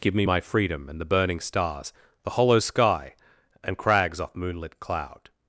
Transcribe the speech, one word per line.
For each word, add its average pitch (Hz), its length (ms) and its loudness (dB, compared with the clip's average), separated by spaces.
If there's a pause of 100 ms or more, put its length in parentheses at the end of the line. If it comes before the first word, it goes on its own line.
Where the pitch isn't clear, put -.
Give 101 140 0
me 101 100 2
my 92 180 2
freedom 85 480 -2
and 76 140 -10
the 80 40 -6
burning 90 340 0
stars, 82 520 -6 (320)
The - 80 -8
hollow 120 280 4
sky, 95 560 0 (480)
and 95 140 -4
crags 92 440 2
off - 140 -8
moonlit 87 440 -8
cloud - 500 -8 (200)